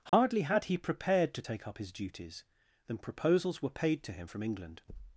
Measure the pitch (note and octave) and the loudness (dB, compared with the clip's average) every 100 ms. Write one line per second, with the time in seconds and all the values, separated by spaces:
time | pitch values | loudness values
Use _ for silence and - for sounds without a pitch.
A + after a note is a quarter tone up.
0 | - G3+ B3+ A3+ D3 G#3 - F3+ - E3+ | 6 6 6 2 4 2 2 -2 0 -2
1 | - F#3+ D#3+ - - A2 G#2+ - F#2+ - | 2 4 4 -2 -6 -6 -6 -8 -8 -6
2 | F#2+ - E2+ - _ _ _ _ - A2+ | -8 -6 -12 -14 _ _ _ _ -8 -6
3 | - - D#3 F3 F3+ - C3 - D#3+ D#3 | -6 0 4 4 4 -2 -6 0 0 0
4 | - E2+ F2 G2+ A2 G2 E2+ E2+ - - | -4 -10 -8 -4 -4 -4 -8 -14 -14 -14
5 | - | -14